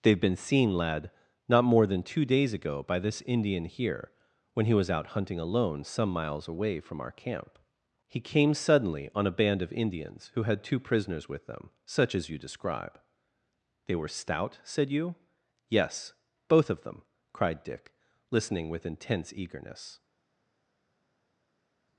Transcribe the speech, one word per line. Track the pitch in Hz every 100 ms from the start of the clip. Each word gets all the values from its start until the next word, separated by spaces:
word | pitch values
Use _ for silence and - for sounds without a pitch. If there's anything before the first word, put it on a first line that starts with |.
"They've | 110 98
been | 98
seen, | 90 - 139 117
lad, | 90 82 78 82 _ _ _ -
not | 120
more | 123 117
than | 104 95
two | 87 160 131
days | 131 135
ago, | 101 78 71
by | - 90
this | 104 -
Indian | - 120 104 92 85
here, | - 117 64 - _ _ _ _
when | - 110
he |
was | 107 90
out | 80 76
hunting | 107 92 87
alone | 82 117 104 73
some | 69 - 107
miles | 87 78 73 80
away | 82 107 82
from | - 78
our | 60
camp. | - 127 90 - _ _ _ _ _ _
He | 120
came | - 151 147
suddenly | 147 - 147 104 76 71
on | 104 101
a |
band | 87 104 98
of | 87
Indians | - 110 87 69 - -
who | -
had | 107 104
two | - 131
prisoners | - 117 95 80 -
with | 71 -
them, | - - _ -
such | - 123 95
as | 80
you | 76
describe. | - - 98 64 50 - _ _ _ _ _ _ _ _ -
They | 87
were | 76
stout, | - - 78 101 -
said | - - 139
you?" | 143 175 170 _ _ _ _ _
"Yes, | 107 87 - - _ _ _ _
both | 160 -
of | 92
them," | - - _ _ _
cried | - 90 80
Dick, | - 58 - _ _ _ _
listening | 117 - 95 80
with | 82 85
intense | 80 - 101 80
eagerness. | - 90 71 - - - - _ _ _ _ _ _ _ _ _ _ _ _ _ _ _ _ _ _ _